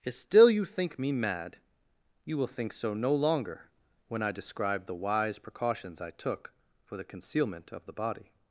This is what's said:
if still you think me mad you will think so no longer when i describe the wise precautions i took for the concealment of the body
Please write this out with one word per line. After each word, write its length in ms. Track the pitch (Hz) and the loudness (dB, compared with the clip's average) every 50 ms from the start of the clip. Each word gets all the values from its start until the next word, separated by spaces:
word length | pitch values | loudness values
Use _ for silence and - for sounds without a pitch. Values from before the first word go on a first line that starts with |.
| - | -6
if 120 | 131 120 | -6 -6
still 340 | - - _ - 214 233 240 | -6 -8 _ 10 10 10 10
you 160 | 220 208 196 | 8 4 0
think 320 | - - - 185 165 - | -2 -2 -4 -4 -4 -2
me 140 | - 131 139 | -2 -2 0
mad 460 | 143 123 113 104 92 87 85 85 - - _ _ _ _ _ _ _ _ _ _ _ _ _ | 0 0 0 -2 -2 -4 -6 -10 -12 -18 _ _ _ _ _ _ _ _ _ _ _ _ _
you 100 | - 160 | -4 -2
will 120 | 143 131 | -2 -2
think 260 | 117 - - 117 107 - | -2 -2 -6 -6 -6 -4
so 220 | - - 110 104 | -4 -4 -2 -2
no 180 | 107 120 131 147 | 0 2 2 2
longer 560 | 143 143 156 165 147 113 90 82 - - _ _ _ _ _ _ _ _ | 4 4 2 2 2 -2 -4 -8 -12 -16 _ _ _ _ _ _ _ _
when 160 | _ 113 110 110 | _ -4 -2 0
i 80 | 104 | -2
describe 560 | 92 101 - - - - 104 98 101 98 92 | -2 -4 -10 -10 -4 -2 0 0 0 -2 -4
the 140 | - 90 87 | -6 -8 -4
wise 360 | 95 101 104 107 107 110 107 | -2 0 2 2 0 0 -4
precautions 640 | - - - _ - 120 120 113 - - 92 82 - | -6 -12 -16 _ -2 -2 -2 -2 -2 -6 -12 -10 -10
i 80 | 87 85 | -10 -12
took 440 | - - - - 101 - - - _ _ _ _ _ _ _ | -12 -6 -4 -4 -4 -4 -8 -20 _ _ _ _ _ _ _
for 140 | _ 107 | _ -10
the 60 | 95 90 | -10 -10
concealment 680 | - - 92 - - - 151 147 110 90 85 - - | -10 -12 -12 -12 -4 0 0 0 0 -2 -8 -12 -14
of 140 | - - - | -16 -14 -14
the 80 | - - | -12 -8
body 380 | - 110 117 107 - 101 _ _ _ _ _ | -4 -4 -4 -4 -6 -12 _ _ _ _ _